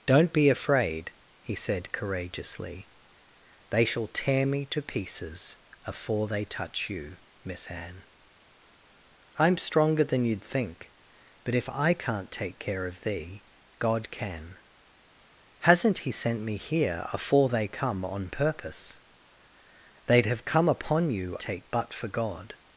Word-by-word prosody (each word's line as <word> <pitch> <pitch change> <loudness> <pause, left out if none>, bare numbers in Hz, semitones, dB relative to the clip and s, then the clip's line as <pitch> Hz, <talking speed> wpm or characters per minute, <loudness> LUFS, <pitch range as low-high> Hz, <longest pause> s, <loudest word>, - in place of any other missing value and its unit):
'Don't 155 +6 +7
be 150 -3 +7
afraid,' 125 - +2 0.3
he - - -6
said - - -1
courageously; 90 -3 -5 0.8
'they 115 +2 +4
shall 115 0 -1
tear 135 +4 +3
me 140 +1 -1
to 150 +2 -2
pieces 100 -9 -5 0.3
afore 105 -1 -3
they 105 -1 -2
touch 100 - -4
you, - - -9 0.3
Miss - - -2
Anne. 85 +2 -11 1.3
I'm 170 +4 +6
stronger 155 -1 +4
than 130 -4 +1
you'd 110 -4 -1
think; 110 -6 -5 0.5
but 120 - -1
if 125 - 0
I 145 +5 +3
can't 115 - -5
take - - -5
care 95 -3 -4
of 90 0 -9
thee, 100 -2 -6 0.3
God 115 -1 0
can. 90 -2 -8 1.0
Hasn't 175 +4 +7
He 130 - -4
sent 115 0 +2
me 110 -1 -4
here, 155 +9 -1
afore 140 -1 +4
they 115 -4 0
come, 95 -1 -3
on 95 0 -5
purpose? 155 +2 -3 1.1
They'd 120 -1 +7
have 115 +1 -1
come 160 +5 +4
upon 155 +2 +2
you 90 -5 -4
take, - - -5
but - - -1
for - - -6
God.' 110 -7 -5
115 Hz, 135 wpm, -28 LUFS, 100-140 Hz, 1.3 s, Don't